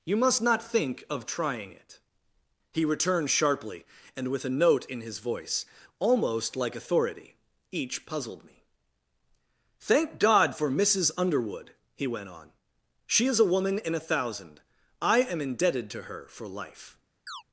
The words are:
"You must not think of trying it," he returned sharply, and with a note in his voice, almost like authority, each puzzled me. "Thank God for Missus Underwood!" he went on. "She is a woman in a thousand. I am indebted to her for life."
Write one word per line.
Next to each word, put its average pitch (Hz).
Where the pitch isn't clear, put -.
"You 190
must 247
not 233
think 143
of 131
trying 120
it," -
he 165
returned 156
sharply, 113
and 127
with 135
a 131
note 151
in 123
his 110
voice, 107
almost 165
like 123
authority, 117
each 139
puzzled 120
me. -
"Thank 294
God 196
for 147
Missus 190
Underwood!" 120
he 139
went 104
on. 80
"She -
is 240
a 196
woman 190
in 165
a 156
thousand. 107
I 208
am 220
indebted 135
to -
her 82
for -
life." 95